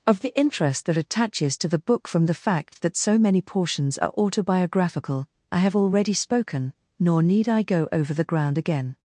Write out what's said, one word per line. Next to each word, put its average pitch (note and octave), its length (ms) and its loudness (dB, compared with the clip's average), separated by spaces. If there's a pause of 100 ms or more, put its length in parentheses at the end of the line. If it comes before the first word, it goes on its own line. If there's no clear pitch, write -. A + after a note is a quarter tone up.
Of G#3 140 2
the B3+ 140 -6
interest F#3 520 0
that D#3+ 100 0
attaches E3 640 -2
to - 80 -4
the E3 100 0
book A#3 300 -2
from E3+ 180 2
the E3+ 80 0
fact - 480 -4
that E3+ 160 -4
so G#3+ 220 2
many G3+ 200 4
portions D#3+ 600 -2
are - 180 0
autobiographical, F#3 1080 -2 (240)
I F3 80 0
have F#3+ 160 2
already G3+ 380 2
spoken; D3 600 -4 (260)
nor E3+ 220 2
need F#3+ 260 2
I A3 140 2
go E3+ 300 0
over D3+ 220 -2
the D#3+ 100 -2
ground D3+ 340 0
again. C#3 400 -4 (180)